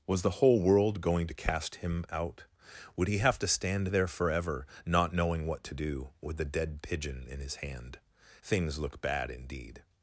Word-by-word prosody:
Was 95 -1 +1
the 95 -1 +1
whole 125 -5 +8
world 100 +1 +5
going 85 -1 +1
to 80 - -9
cast - - -2
him 85 -1 -4
out? 85 - -5 0.5
Would 90 +1 +1
he 105 -1 +1
have - - +5
to - - -1
stand 95 +1 +2
there 95 -1 +3
forever, 85 -5 -1 0.2
not 85 0 +3
knowing 85 -2 0
what 80 - -4
to - - -9
do, 70 -3 -5
with 80 +1 -7
the 80 - -2
dead 75 +1 -4
pigeon 75 -7 -6
in 70 +3 -10
his 70 +1 -6
hand? 65 -4 -10 0.4
Things 80 -4 -1
look 70 -1 -6
bad - - -1
indeed. 65 0 -13
85 Hz, 190 wpm, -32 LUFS, 75-90 Hz, 0.5 s, whole